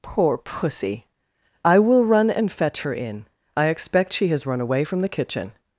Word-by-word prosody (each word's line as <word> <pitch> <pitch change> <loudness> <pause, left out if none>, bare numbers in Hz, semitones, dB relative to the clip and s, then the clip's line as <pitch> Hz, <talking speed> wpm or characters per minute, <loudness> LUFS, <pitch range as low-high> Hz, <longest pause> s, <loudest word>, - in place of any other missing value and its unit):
"Poor - - 0
pussy, 100 +2 -6 0.6
I 175 +3 +7
will 245 +3 +6
run 220 0 +4
and 215 -3 -1
fetch 155 -5 -2
her 145 -3 -4
in. 110 -3 -8 0.3
I 150 +1 +2
expect 185 +4 0
she 195 -2 +1
has 145 -3 -2
run 125 -1 -2
away 130 +4 0
from 185 +4 -3
the 195 - -1
kitchen." - - -6
160 Hz, 185 wpm, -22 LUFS, 130-200 Hz, 0.6 s, I